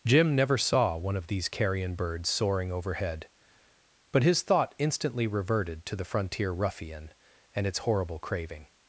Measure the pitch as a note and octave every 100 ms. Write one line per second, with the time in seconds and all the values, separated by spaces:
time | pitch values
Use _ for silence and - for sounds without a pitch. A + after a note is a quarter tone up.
0 | A2+ C#3 E3 C#3 C3 C3 - C3+ G#2+ E2
1 | F#2 G2 F2 G2 - - G#2 F#2+ F#2 F2
2 | F2 E2 E2 - G2+ F#2+ F#2 F2+ F#2 E2+
3 | F#2 D#2+ - _ _ _ _ _ _ _
4 | _ C#3 C#3+ E3+ - F#3 B2+ - D3+ -
5 | D3 A#2+ A2+ G#2 F#2+ A2 E2+ D#2+ - G2
6 | F#2 G#2+ F#2+ - G2 F2 G2 - D#2+ D#2
7 | D#2 _ _ _ _ - G2 - - G#2
8 | F2 D#2+ - F#2 E2 D2+ D2 _